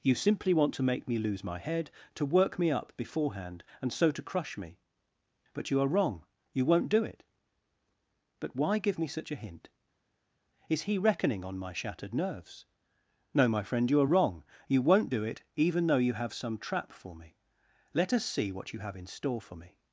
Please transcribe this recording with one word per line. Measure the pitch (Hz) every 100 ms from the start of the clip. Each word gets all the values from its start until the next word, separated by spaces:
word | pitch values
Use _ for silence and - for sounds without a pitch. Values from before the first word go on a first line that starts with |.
You | 135
simply | 123 208 208 185
want | 165 147
to | -
make | 131 123 -
me | 117
lose | 110 98
my | 92 87
head, | - 165 165 - -
to | -
work | 143 175 190 -
me | 170
up | 131 - -
beforehand | 120 160 147 98 90 87 - -
and | 131
so | - 165
to | 143
crush | - 185 165 -
me. | 87 - _ _ _ _ _ _ _
But | - -
you | 135
are | 135
wrong, | 180 170 87 - _ _
you | 135
won't | 131 170 156
do | 214
it! | 160 - _ _ _ _ _ _ _ _ _ _ _ _
But | 147
why | 123 156 208
give | 208 185
me | 156
such | - -
a | 131
hint? | 101 85 - _ _ _ _ _ _ _ _ _ _
Is | 233
he | - 202
reckoning | 208 - 156 101
on | 92 95
my | 92
shattered | 90 107 95 98
nerves? | 120 190 107 - - - _ _ _ _ _ _
No, | 147 123
my | 107
friend, | 98 120 123
you | 147
are |
wrong, | 139 185 147 85 - - _
you | 135
won't | 131 196 208
do | 117
it | 107 - _ -
even | 165 170 170
though | 135
you | 123
have | 107 120
some | - 120 110
trap | - 185 -
for | - 92 82
me... | 82 _ _ _ _ _ _
let | 147 185
us | 240
see | - - 104
what | 92 -
you | 107
have | 101 92
in | 90
store | - 143 120
for | - 87
me." | 90 _ _